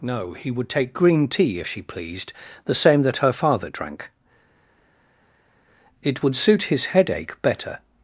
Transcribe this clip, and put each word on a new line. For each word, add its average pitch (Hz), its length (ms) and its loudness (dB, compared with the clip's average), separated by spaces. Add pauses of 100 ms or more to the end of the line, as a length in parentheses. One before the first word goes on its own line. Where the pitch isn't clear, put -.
No, 110 300 -6
he - 160 -10
would 120 180 -4
take 131 260 -2
green 165 340 4
tea, 127 320 0
if 82 80 -8
she - 160 -10
pleased, 87 500 -12 (320)
the 135 100 -2
same 147 280 6
that 131 160 0
her 131 160 2
father 120 360 0
drank. 73 440 -12 (1900)
It 139 220 -2
would 139 120 2
suit - 280 4
his - 220 -2
headache 87 560 0
better. - 380 -2 (240)